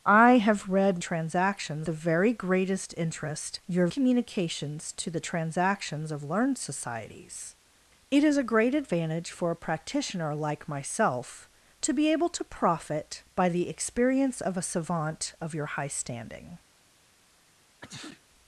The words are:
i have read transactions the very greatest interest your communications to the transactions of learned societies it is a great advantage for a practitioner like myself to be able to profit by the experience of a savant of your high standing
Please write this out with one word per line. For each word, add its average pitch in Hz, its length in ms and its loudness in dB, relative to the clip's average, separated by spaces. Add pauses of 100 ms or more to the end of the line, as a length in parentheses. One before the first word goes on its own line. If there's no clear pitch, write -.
i 233 340 10
have 208 300 2
read 190 340 2
transactions 170 880 -2
the 165 80 -2
very 165 380 2
greatest 190 640 -2
interest 156 680 -6
your 175 220 2
communications 190 1040 0
to - 180 -8
the 160 100 -4
transactions 165 880 -2
of 147 120 -6
learned 220 340 0
societies - 1000 -10 (560)
it 285 140 6
is 294 140 4
a 233 120 -2
great 226 240 4
advantage 170 560 -2
for 170 200 -2
a 170 60 -2
practitioner 165 760 -4
like 151 320 -4
myself 143 840 -2 (320)
to 311 100 0
be 302 180 4
able 320 200 2
to - 140 -8
profit - 800 -2 (100)
by 180 160 4
the 175 180 0
experience 262 720 0
of 185 160 -2
a 185 60 -2
savant 160 760 -4
of 160 140 -6
your 147 140 -4
high 143 220 -6
standing - 680 -10 (1900)